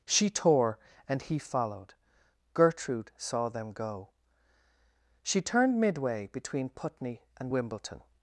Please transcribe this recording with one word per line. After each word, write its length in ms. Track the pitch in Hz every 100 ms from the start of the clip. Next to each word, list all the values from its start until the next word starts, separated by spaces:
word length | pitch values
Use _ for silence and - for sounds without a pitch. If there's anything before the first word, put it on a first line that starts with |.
She 260 | - - 208
tore 480 | - 175 143 117 107 - - -
and 140 | 135
he 160 | - 156
followed. 560 | - 131 113 98 98 - _ _ _ _ _
Gertrude 560 | - 165 165 - 120 107 _
saw 320 | - 120 117
them 220 | 117 110
go. 380 | 104 110 101 98 _ _ _ _ _ _ _ _ _ _ _
She 200 | - 196
turned 360 | - 240 262 233
midway 460 | 220 151 131 110 101
between 420 | 127 - 143 131
Putney 520 | - 156 _ 127 117 _ _
and 140 | 127
Wimbledon. 540 | 127 117 107 - 67 _ _